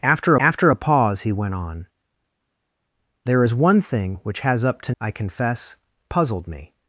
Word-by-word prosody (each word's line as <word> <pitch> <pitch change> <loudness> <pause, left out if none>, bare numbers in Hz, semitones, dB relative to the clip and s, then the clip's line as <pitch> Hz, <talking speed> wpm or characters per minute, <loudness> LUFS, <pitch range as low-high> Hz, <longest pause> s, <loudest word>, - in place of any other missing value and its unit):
After - - +4
after - - +4
a - - +4
pause 125 -10 +2
he 110 - -2
went 100 -1 -4
on: 85 -1 -9 1.4
"There 125 0 +3
is 120 -1 +2
one 185 - +5
thing 95 - -5
which 105 +6 -5
has 125 -1 +1
up 130 -1 -1
to 125 - -3
I 105 - -4
confess, 115 +3 -5 0.3
puzzled 115 - -1
me. 80 0 -15
110 Hz, 165 wpm, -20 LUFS, 95-125 Hz, 1.4 s, one